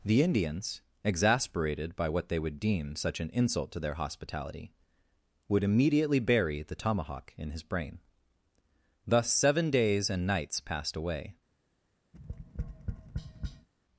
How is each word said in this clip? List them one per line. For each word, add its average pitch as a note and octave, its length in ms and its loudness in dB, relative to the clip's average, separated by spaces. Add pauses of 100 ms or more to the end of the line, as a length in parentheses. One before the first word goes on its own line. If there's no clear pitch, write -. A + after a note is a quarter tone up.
The A2 200 4
Indians, F#2+ 580 0 (220)
exasperated E2+ 920 2
by E2 140 0
what E2+ 200 -2
they E2+ 100 0
would D#2 200 -4
deem E2 360 0
such - 240 -2
an - 120 -2
insult A#2+ 400 0
to - 80 -6
their D2+ 160 -4
hospitality, D#2 760 -8 (760)
would G2+ 160 4
immediately C#3+ 560 4
bury F#2+ 440 2
the - 120 -6
tomahawk D#2+ 640 -4
in D#2 140 -6
his D#2 120 -8
brain. F2 360 -6 (1040)
Thus A#2 260 2
seven D3 380 2
days G#2+ 400 2
and F2+ 180 0
nights F#2 320 -2
passed - 360 -6
away. E2 400 -4 (2750)